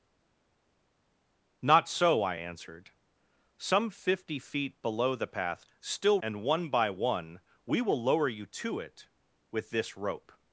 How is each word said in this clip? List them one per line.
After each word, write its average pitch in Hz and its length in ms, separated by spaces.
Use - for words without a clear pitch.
"Not 151 280
so," 156 340
I 90 120
answered; 85 580
"some 214 320
fifty 180 500
feet 139 420
below 120 340
the 107 120
path 87 380
still - 420
and 107 220
one 156 260
by 117 200
one 92 520
we 160 160
will 180 200
lower 143 280
you 107 160
to 185 340
it - 300
with 110 180
this 113 280
rope." 98 340